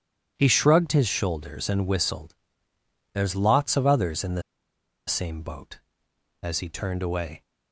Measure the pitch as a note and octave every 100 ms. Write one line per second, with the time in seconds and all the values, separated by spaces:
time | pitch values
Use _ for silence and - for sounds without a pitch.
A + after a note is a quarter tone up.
0 | _ _ _ _ C#3 - D3 D#3+ E3+ D3+
1 | A#2+ - F#2+ D#2+ D2 D2+ - G2 F#2+ F#2
2 | - D#2 D2+ _ _ _ _ _ _ _
3 | _ G2+ G2 F#2+ G2+ C3 C#3+ C#3+ C3 C#3
4 | F2+ D#2+ F#2 F2+ - _ _ _ _ _
5 | - - E2+ D#2+ D2+ C#2+ - - _ _
6 | _ _ _ _ E2+ E2 F2 - G2 F2+
7 | F2+ F2 E2 D#2 _ _ _